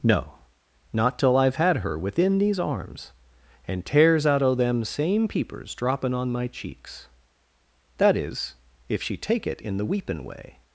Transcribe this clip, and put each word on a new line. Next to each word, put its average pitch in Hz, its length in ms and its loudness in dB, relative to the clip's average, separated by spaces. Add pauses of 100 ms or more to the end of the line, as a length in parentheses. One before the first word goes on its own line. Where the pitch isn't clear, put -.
No; 107 360 0 (540)
not 113 260 0
till 131 180 4
I've 135 200 2
had 165 220 2
her 82 200 -4
within 180 400 0
these 202 220 0
arms, 147 540 -6 (540)
and 92 180 -4
tears 156 400 4
out 143 160 4
o' 131 140 4
them 120 280 2
same 202 440 0
peepers - 480 -6
droppin' 127 380 -2
on 127 180 -2
my 123 160 -2
cheeks. - 600 -12 (880)
That 196 180 4
is, - 400 -6 (320)
if - 140 -2
she 95 160 -4
take - 280 -2
it - 160 -4
in 98 180 -4
the 104 80 -2
weepin' 110 400 -4
way." - 360 -14 (140)